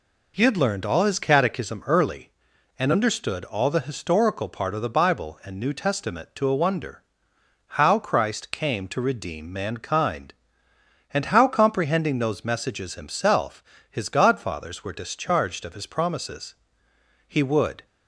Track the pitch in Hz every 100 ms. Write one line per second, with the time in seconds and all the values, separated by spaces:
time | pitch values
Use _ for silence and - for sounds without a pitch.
0 | _ _ _ - 247 196 127 98 104 135
1 | 208 185 - 147 123 - 110 104 - 170
2 | 127 71 - _ _ _ _ - 131 196
3 | 233 - - 92 - 107 131 156 131 -
4 | - 180 226 - 98 - 95 104 113 127
5 | 180 107 78 - - 95 123 143 196 196
6 | 110 82 - - 135 135 170 190 69 -
7 | _ _ _ _ _ _ _ - 151 214
8 | - 135 107 107 - - 151 110 95 -
9 | 127 123 90 80 80 95 101 113 - 156
10 | 135 76 67 _ _ _ _ _ _ _
11 | _ 147 - 202 262 - 220 214 147 165
12 | 156 127 113 101 117 117 - - 92 -
13 | 76 - 196 165 69 - _ - _ -
14 | 104 135 202 196 - 76 82 90 98 85
15 | 90 - - 175 101 - 87 101 - -
16 | 175 160 - - - _ _ _ _ _
17 | _ _ _ 151 135 147 98 - _ _